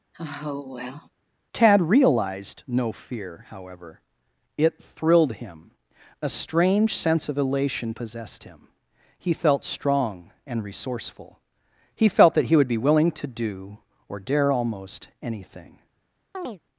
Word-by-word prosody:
Tad 205 -5 +6
realized 120 - +2
no 120 -3 -1
fear, 95 -9 -11
however. 90 -4 -15 0.6
It 160 +2 +1
thrilled 160 -6 +2
him. 85 -9 -15 0.5
A - - -1
strange 190 +6 +2
sense 160 -2 +1
of 145 -1 -4
elation 135 -4 -1
possessed 115 -1 -9
him. - - -21 0.5
He 175 - -1
felt 150 -3 +1
strong 125 -11 -2
and 120 -4 -4
resourceful 115 +4 -7 0.6
he 220 - +4
felt 170 - +7
that - - +1
he 160 - +4
would 140 -3 +4
be 115 -2 -1
willing 155 +6 +4
to 145 - -8
do 105 -5 -7 0.3
or 100 - -8
dare 140 +7 +1
almost 110 -7 -4
anything. 110 -6 -11
125 Hz, 120 wpm, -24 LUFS, 105-155 Hz, 0.6 s, felt